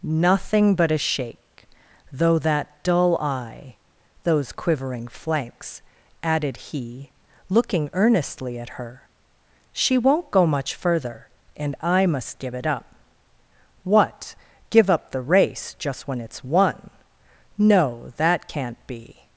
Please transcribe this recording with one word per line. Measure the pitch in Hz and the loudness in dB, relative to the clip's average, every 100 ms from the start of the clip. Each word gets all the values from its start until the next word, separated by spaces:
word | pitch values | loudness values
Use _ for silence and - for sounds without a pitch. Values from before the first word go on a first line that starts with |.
"Nothing | 151 156 175 196 - 214 208 | -2 2 4 2 2 4 4
but | 175 165 | 4 2
a | 156 | 0
shake; | - - 120 - _ _ _ _ _ _ - | -2 -4 -6 -10 _ _ _ _ _ _ -16
though | 135 165 165 | 0 2 2
that | 156 151 - _ | 2 0 -4 _
dull | - 175 180 175 | 0 2 4 2
eye | 147 135 117 120 131 - _ _ _ _ | -2 -4 -6 -12 -18 -20 _ _ _ _
those | 175 156 135 | 0 0 0
quivering | - - 147 131 123 120 | -4 -2 -2 -2 -6 -8
flanks" | - - 156 120 _ - - _ _ _ _ | -10 -4 -4 -4 _ -18 -18 _ _ _ _
added | 165 160 147 123 | -2 0 -2 -6
he, | - 147 117 123 139 _ _ _ - | -10 -8 -8 -12 -16 _ _ _ 0
looking | 196 - 170 147 | 0 2 -2 -2
earnestly | 180 226 208 - - 127 120 | 2 4 2 0 -8 -8 -8
at | 120 - | -10 -10
her. | 120 127 _ _ _ _ _ _ _ | -12 -14 _ _ _ _ _ _ _
"She | - - 254 | -6 0 2
won't | 240 311 - | 4 2 2
go | 190 170 | 2 2
much | 143 - | 0 -4
further, | - 175 170 123 117 - _ _ | -4 0 0 -2 -10 -20 _ _
and | - 147 139 | -8 -6 -4
I | 170 185 190 | 0 2 2
must | 143 - - | 0 -6 -10
give | 127 | -8
it | 123 151 | -4 -4
up | 135 - _ _ _ _ _ _ _ _ _ | -4 -8 _ _ _ _ _ _ _ _ _
what! | 180 208 135 - - - _ _ _ | 2 4 4 -2 -18 -18 _ _ _
give | 220 190 | 4 4
up | 170 - | 0 0
the | 131 | -8
race | 123 185 147 - - - | 2 4 4 -2 -14 -8
just | 147 127 - | -6 -6 -6
when | 127 | -6
it's | 113 - 127 | -8 -12 -2
won? | 165 185 - - _ _ _ _ _ _ - | 2 2 0 -16 _ _ _ _ _ _ 2
No, | 214 202 139 120 127 - | 6 6 4 -4 -14 -2
that | 160 175 - | 0 0 -4
can't | 147 123 120 - | -8 -6 -10 -12
be. | 117 113 - _ | -14 -14 -20 _